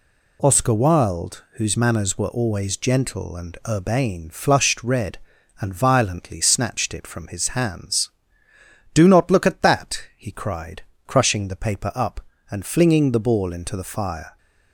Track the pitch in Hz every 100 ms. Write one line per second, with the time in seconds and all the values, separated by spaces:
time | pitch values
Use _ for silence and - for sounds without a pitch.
0 | _ _ _ _ 143 - - 107 139 165
1 | 110 87 90 - _ - 107 104 120 113
2 | 98 - 101 120 117 101 101 - - 127
3 | 123 98 90 85 85 - - 104 95 120
4 | 127 87 82 - - 139 - - 113 127
5 | 92 - - _ _ _ 98 92 127 131
6 | 104 87 - 82 - - 113 - - 80
7 | - - 80 87 - 127 117 85 - -
8 | - _ _ _ _ _ - _ _ -
9 | 175 180 - 185 190 - 185 143 - -
10 | - _ 107 - 107 85 82 85 - _
11 | - 135 - 107 98 95 113 101 104 127
12 | 104 - - _ _ 104 - - 170 156
13 | 143 117 113 110 90 87 87 98 90 -
14 | 95 80 80 _ _ _ _